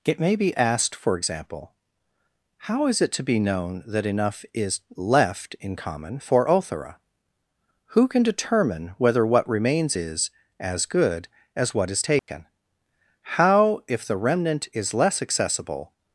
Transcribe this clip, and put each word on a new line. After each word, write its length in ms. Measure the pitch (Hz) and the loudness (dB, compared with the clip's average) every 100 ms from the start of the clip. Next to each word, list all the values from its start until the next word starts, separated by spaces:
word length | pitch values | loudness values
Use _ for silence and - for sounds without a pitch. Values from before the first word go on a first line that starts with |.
It 140 | - 156 | -2 0
may 160 | 170 | 0
be 200 | 214 196 | 2 0
asked, 400 | - 120 120 - | 2 2 2 -2
for 200 | - - 90 | -2 -2 0
example, 560 | - 80 76 78 - _ _ _ _ _ _ _ _ _ | -2 -6 -8 -12 -14 _ _ _ _ _ _ _ _ _
How 220 | - - 294 | -4 0 0
is 140 | 233 | 2
it 100 | 175 | 0
to 100 | - | 0
be 160 | 135 113 | 0 2
known 440 | 101 95 87 92 - | 2 0 -2 -6 -4
that 180 | 104 | -2
enough 400 | 104 101 104 - - | 0 0 0 -2 -10
is 280 | 117 98 - _ | -6 -4 -4 _
"left 600 | - 95 135 98 95 - - | -8 4 4 4 -2 -14 -10
in 160 | 98 | -8
common 440 | 92 90 76 78 135 | -6 -6 -8 -10 -12
for 300 | - 127 123 | 2 2 4
othera?" 480 | 185 - 82 65 - _ _ _ _ _ _ _ _ _ | 2 0 -10 -10 -18 _ _ _ _ _ _ _ _ _
Who 200 | 220 254 | 2 4
can 160 | 254 | 4
determine 680 | 233 208 - 226 147 80 85 95 | 2 -2 0 2 2 -2 -10 2
whether 280 | 123 120 110 | 2 4 4
what 220 | 117 - | 4 2
remains 500 | 107 117 160 156 95 | 0 0 0 -2 -4
is" 340 | 82 80 - _ _ _ | -4 -6 -8 _ _ _
as 260 | 92 90 - | -6 -6 -2
good" 420 | 180 131 85 - _ _ - | 0 2 0 -10 _ _ -4
as 180 | 127 | -2
what 160 | 113 92 | 0 -2
is 140 | 98 | -4
taken? 420 | - 147 - 71 80 _ _ _ _ _ _ _ - - | 0 0 -2 -14 -14 _ _ _ _ _ _ _ -8 2
How 460 | 175 202 214 208 - | 4 6 4 0 -4
if 180 | 117 - | -6 -2
the 120 | 98 | -2
remnant 500 | 117 180 170 151 - | 0 0 0 -4 -4
is 200 | 113 98 | -6 -4
less 280 | 110 185 - | 0 0 0
accessible 720 | 131 - 95 - 82 71 73 _ _ | -4 -2 -2 -4 -6 -10 -10 _ _